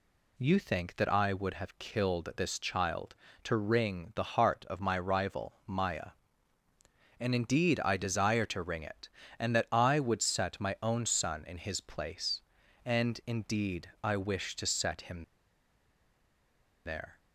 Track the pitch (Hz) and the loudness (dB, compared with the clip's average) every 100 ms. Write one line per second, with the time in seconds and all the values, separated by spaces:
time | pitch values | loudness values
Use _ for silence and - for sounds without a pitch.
0 | _ _ _ _ 127 190 - 92 87 - | _ _ _ _ 2 2 2 -2 -2 -2
1 | 107 101 101 98 95 - 95 - - 110 | 2 4 4 2 -2 -2 -8 -8 -4 0
2 | 95 87 - - 90 - - 95 87 50 | 2 2 -4 -4 -4 -2 -2 0 0 0
3 | - - - - - 113 104 117 110 90 | -8 -16 -20 -14 -2 0 4 4 4 -2
4 | 90 - 90 - 113 76 - 90 95 92 | -6 -4 0 4 4 4 -6 -2 0 0
5 | 90 95 98 - 57 _ - 95 95 78 | 2 0 0 -4 -8 _ -6 -2 0 -2
6 | - - _ _ _ _ _ _ _ _ | -10 -16 _ _ _ _ _ _ _ _
7 | _ _ 123 123 117 139 180 143 - 98 | _ _ -2 0 2 4 4 2 2 0
8 | 98 98 101 117 107 98 87 82 76 - | 0 2 2 2 0 -4 -4 -6 -6 -14
9 | - - - - 117 117 - 117 123 151 | -18 -20 -20 -6 0 2 4 4 6 4
10 | 127 107 - - 90 - 98 95 110 117 | 2 0 0 0 -2 -2 -4 -2 -2 0
11 | 113 - 90 78 76 87 101 90 - - | 0 0 0 -4 -8 -8 -6 -6 -6 -6
12 | 80 - - - _ _ _ _ 123 117 | -6 -4 -4 -4 _ _ _ _ -2 0
13 | 120 113 - 117 104 107 101 87 - - | 0 -2 -6 -6 -2 0 0 -2 -8 -6
14 | 107 104 95 95 - - 92 - 87 82 | -2 0 0 -2 -4 -6 -4 -2 -2 -4
15 | - 90 80 _ _ _ _ _ _ _ | -10 -12 -12 _ _ _ _ _ _ _
16 | _ _ _ _ _ _ _ _ 82 78 | _ _ _ _ _ _ _ _ -8 -8
17 | - - _ | -8 -18 _